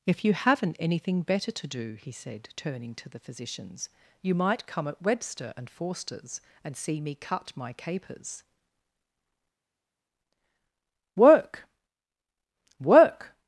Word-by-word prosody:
"If 180 +3 -1
you 210 - +4
haven't 220 - +1
anything 170 +2 -2
better 195 +6 -3
to 195 -8 -10
do," 120 -6 -10
he 110 +5 -16
said, 115 -2 -15
turning 120 -6 -10
to - - -15
the - - -17
physicians, - - -12 0.3
"you 185 0 -2
might 190 +6 -1
come 165 -4 -7
at 145 +5 -10
Webster 205 - -4
and 125 -1 -15
Forster's 170 -7 -10 0.2
and 150 -3 -12
see 155 +5 -6
me 150 -1 -9
cut 185 +6 -8
my 125 -3 -11
capers. 175 +8 -11 2.7
Work! 280 +10 +6 1.1
Work!" 320 0 +6
170 Hz, 125 wpm, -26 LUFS, 130-195 Hz, 2.7 s, Work